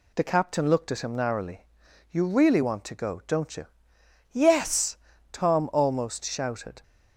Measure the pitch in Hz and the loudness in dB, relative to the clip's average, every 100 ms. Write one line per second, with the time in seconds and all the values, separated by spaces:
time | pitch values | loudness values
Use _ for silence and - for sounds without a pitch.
0 | _ - 160 180 180 - 147 160 - 127 | _ -4 0 0 0 -2 2 2 0 -6
1 | 120 120 120 113 90 85 _ _ _ - | -4 -2 -2 -2 -6 -12 _ _ _ -20
2 | _ 170 180 214 311 196 131 104 - 117 | _ -4 0 4 4 4 0 -4 -8 -6
3 | 110 90 - 156 151 - 80 _ _ _ | -6 -6 -2 -2 -2 -10 -14 _ _ _
4 | _ _ _ 240 320 320 - - - - | _ _ _ 4 6 6 0 -4 -4 -8
5 | _ _ _ - 175 165 156 147 143 131 | _ _ _ -2 2 2 2 2 2 0
6 | 117 - - - 127 113 - - _ _ | -6 -6 -8 -6 -6 -6 -14 -18 _ _
7 | _ | _